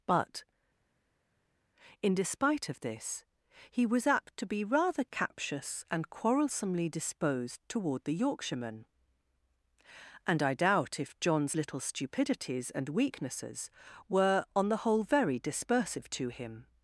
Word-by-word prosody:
But, - - +1 1.6
in 200 -2 +4
despite 275 - +1
of - - -8
this, - - -5 0.5
he 245 -1 +3
was 245 +3 +2
apt 280 - +3
to 235 - -4
be 210 -1 -2
rather 300 - +3
captious 145 - -3
and 165 -2 -2
quarrelsomely 220 - +1
disposed 145 -5 -2
toward 155 - -2
the 145 - -1
Yorkshireman; 125 - -3 1.4
and 160 -5 +4
I 135 -1 +3
doubt 185 0 +3
if 145 - -7
John's 155 -4 +2
little 150 -3 -3
stupidities 135 - -2
and 135 +1 -4
weaknesses 260 - -2 0.4
were, 190 0 +5
on 195 0 +4
the 220 -1 0
whole, 220 -1 +4
very 230 - +3
dispersive 240 - -1
to 130 -4 -3
him. 120 -1 -11
185 Hz, 125 wpm, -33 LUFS, 140-235 Hz, 1.6 s, were